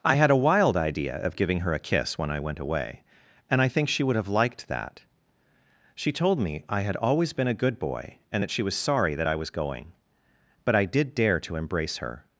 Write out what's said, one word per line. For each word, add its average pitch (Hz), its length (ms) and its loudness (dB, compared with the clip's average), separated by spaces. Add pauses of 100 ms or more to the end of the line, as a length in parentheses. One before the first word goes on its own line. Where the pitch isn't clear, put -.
I 131 120 4
had 147 160 6
a 143 60 6
wild 143 420 4
idea 73 400 -2
of - 180 -4
giving 90 240 2
her 87 140 0
a 73 40 -2
kiss - 380 -2
when 76 140 -4
I 76 100 -2
went 76 180 -6
away, 71 440 -4 (480)
and 131 100 2
I 131 80 2
think 147 220 0
she - 120 -2
would 131 140 2
have 101 120 -2
liked 107 400 0
that. - 340 -8 (920)
She - 160 -2
told 175 300 0
me 76 300 -2
I 101 100 0
had 98 160 -2
always 147 380 0
been 131 140 0
a 123 40 0
good 120 260 0
boy, 67 380 -6 (160)
and 101 100 0
that 98 120 -2
she 120 100 -2
was 98 140 -2
sorry 101 400 0
that 82 120 0
I 78 100 2
was 78 140 -6
going; 71 420 -6 (760)
but 113 100 4
I 101 80 6
did 131 300 0
dare 104 260 2
to 85 160 -8
embrace 80 420 -2
her. 60 280 -10 (140)